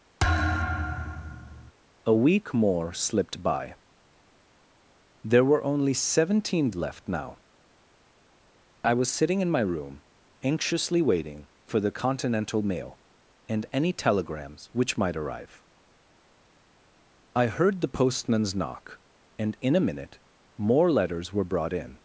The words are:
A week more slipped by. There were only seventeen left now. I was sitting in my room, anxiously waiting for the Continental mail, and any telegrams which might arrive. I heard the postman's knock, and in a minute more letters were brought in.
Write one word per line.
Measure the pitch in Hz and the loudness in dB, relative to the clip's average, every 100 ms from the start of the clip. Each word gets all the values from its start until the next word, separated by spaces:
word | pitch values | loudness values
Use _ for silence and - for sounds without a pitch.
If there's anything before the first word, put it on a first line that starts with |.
| _ _ - - - 698 - - - - - - - - - - - _ _ _ - | _ _ 0 2 2 0 -2 -2 -4 -6 -8 -10 -12 -14 -16 -18 -20 _ _ _ 2
A | |
week | 110 135 202 - | 4 6 4 2
more | 120 107 87 85 | 2 2 2 -2
slipped | 87 - 104 90 - | -6 0 0 0 -4
by. | 87 69 64 - _ _ _ _ _ _ _ _ _ _ _ _ _ _ | -2 -2 -6 -14 _ _ _ _ _ _ _ _ _ _ _ _ _ _
There | 113 120 | 4 6
were | 131 147 | 6 4
only | 139 143 139 | 2 0 0
seventeen | 127 - - 165 214 - 175 135 | 0 0 0 2 0 0 0 0
left | 90 78 - - | -2 -6 -6 -6
now. | 85 65 - _ _ _ _ _ _ _ _ _ _ _ _ _ _ | -6 -6 -14 _ _ _ _ _ _ _ _ _ _ _ _ _ _
I | - | 0
was | 120 127 | 2 0
sitting | - 160 190 | 0 0 0
in | 180 | 0
my | 147 | 0
room, | 101 82 69 71 _ _ _ _ | 0 -2 -6 -16 _ _ _ _
anxiously | 135 151 - 165 - 175 | -2 -2 -2 -4 0 0
waiting | 143 90 76 73 73 _ - | 2 2 0 -12 -18 _ -4
for | 110 | 0
the | 101 | 0
Continental | - 131 131 131 113 104 110 | -2 -2 -2 -2 -2 -2 -2
mail, | 104 85 64 - _ _ _ _ - | -2 -4 -8 -16 _ _ _ _ -6
and | 110 107 | -4 -2
any | 135 170 | -2 -2
telegrams | 180 131 101 82 78 71 76 - | 0 2 2 0 -8 -10 -16 -8
which | 120 123 - | -2 -2 0
might | 92 80 | -2 -2
arrive. | 73 58 - - _ _ _ _ _ _ _ _ _ _ _ _ _ _ _ _ _ 123 | -6 -8 -14 -20 _ _ _ _ _ _ _ _ _ _ _ _ _ _ _ _ _ 0
I | 120 | 0
heard | - 185 190 | 4 2 2
the | 156 - | -4 2
postman's | 131 - - 113 104 95 | 2 2 0 0 0 -2
knock, | 71 62 - - _ _ _ - | -4 -6 -18 -20 _ _ _ -6
and | 107 - | -4 -2
in | 127 175 | 0 2
a | 131 | 0
minute | 71 69 - _ _ _ - | -4 -12 -16 _ _ _ -4
more | 104 131 180 | 2 4 6
letters | 127 87 85 87 | 4 2 -2 -4
were | 101 92 | -4 0
brought | 90 80 | -2 0
in. | 87 64 65 | -4 -6 -14